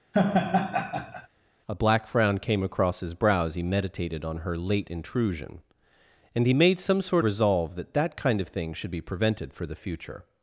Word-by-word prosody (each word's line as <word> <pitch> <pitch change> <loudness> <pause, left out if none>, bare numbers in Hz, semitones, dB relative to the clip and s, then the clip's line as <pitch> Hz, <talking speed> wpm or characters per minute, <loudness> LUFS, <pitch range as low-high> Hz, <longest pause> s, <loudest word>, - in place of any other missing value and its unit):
A - - -5
black 110 0 +3
frown 105 -4 +3
came 100 -1 0
across 95 -1 0
his 85 -2 -7
brow 90 -3 +3
as 80 - -6
he 85 - -4
meditated 85 -4 -3
on 80 0 -5
her 85 +1 -4
late 100 +3 -1
intrusion, 85 - -4 0.7
and 120 +1 +3
he 125 - +5
made 175 +6 +6
some 195 +1 +2
sort 180 -5 +2
resolve 100 -5 +2
that 90 - -10
that 150 +4 +1
kind 120 -7 +1
of 90 - -4
thing 80 +1 -5
should 85 - -7
be 85 -1 -6
prevented 110 +5 -2
for - - -7
the - - -9
future. - - -10
100 Hz, 180 wpm, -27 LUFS, 85-110 Hz, 0.7 s, made